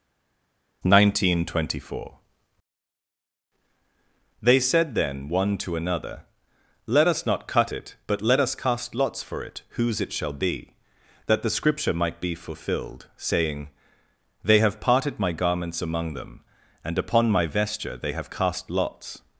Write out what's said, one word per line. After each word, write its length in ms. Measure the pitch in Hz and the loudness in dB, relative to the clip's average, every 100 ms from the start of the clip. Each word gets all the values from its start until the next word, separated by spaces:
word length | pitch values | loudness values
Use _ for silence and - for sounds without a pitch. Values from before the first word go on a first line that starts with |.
| _ _ _ _ _ _ _ _ | _ _ _ _ _ _ _ _
Nineteen 600 | 95 101 104 98 92 85 | 4 6 6 4 0 2
twenty 400 | 82 82 78 71 | 0 -2 -2 -6
four. 340 | - 65 - - _ _ _ _ _ _ _ _ _ _ _ _ _ _ _ _ _ _ _ _ _ _ | -6 -8 -8 -16 _ _ _ _ _ _ _ _ _ _ _ _ _ _ _ _ _ _ _ _ _ _
They 160 | 107 131 | 4 6
said 380 | - 165 160 104 | 4 2 2 2
then 320 | 76 69 69 | 0 -2 0
one 280 | 87 98 98 | 0 2 0
to 180 | - 82 | -2 -2
another: 460 | 85 87 57 57 - _ _ _ _ _ - | -2 -2 -4 -12 -16 _ _ _ _ _ 0
Let 180 | 131 170 | 2 2
us 180 | 160 | 0
not 220 | 117 98 - | -2 -2 2
cut 260 | 123 113 | 0 2
it 260 | 67 - - - | -4 -10 -20 -4
but 160 | 104 | 0
let 180 | 110 135 | 2 2
us 140 | 131 | 2
cast 400 | - 131 120 - | -2 -2 -2 -6
lots 280 | 117 131 - | -2 -2 -4
for 200 | - 76 | -10 -8
it, 160 | 58 - _ | -8 -14 _
whose 300 | - 117 107 | -2 -2 0
it 100 | 98 | -4
shall 220 | - 76 | -4 -6
be; 400 | 71 92 67 - _ _ _ _ _ - | -2 -2 -2 -10 _ _ _ _ _ 0
that 160 | 110 | 0
the 80 | 113 | 0
scripture 420 | - 151 151 - | 0 0 0 -2
might 260 | 85 85 - | 0 -2 -2
be 160 | 87 | -6
fulfilled, 760 | 82 - 78 - 85 58 58 - _ | -6 -8 -8 -4 -4 -4 -12 -18 _
saying: 500 | - 90 80 73 73 _ _ _ _ _ _ _ | -2 0 0 -2 -10 _ _ _ _ _ _ _
They 180 | - 107 | 4 6
have 200 | 107 - | 6 0
parted 380 | - 127 143 127 | 2 2 0 -2
my 140 | 95 | -2
garments 500 | 82 87 87 85 - | 0 0 0 -4 -6
among 320 | 82 82 82 | -4 -2 -4
them, 260 | 69 52 57 _ _ _ _ | -6 -10 -16 _ _ _ _
and 140 | 82 85 | -4 -4
upon 340 | - 117 117 | 2 4 4
my 140 | 98 | 2
vesture 540 | 82 101 104 - - 62 | 2 0 -2 -4 -8 -6
they 140 | 73 | -6
have 180 | 78 76 | -6 -8
cast 400 | - 92 85 - | -2 -2 -2 -4
lots. 500 | 92 82 - - - _ | -2 -2 -4 -18 -18 _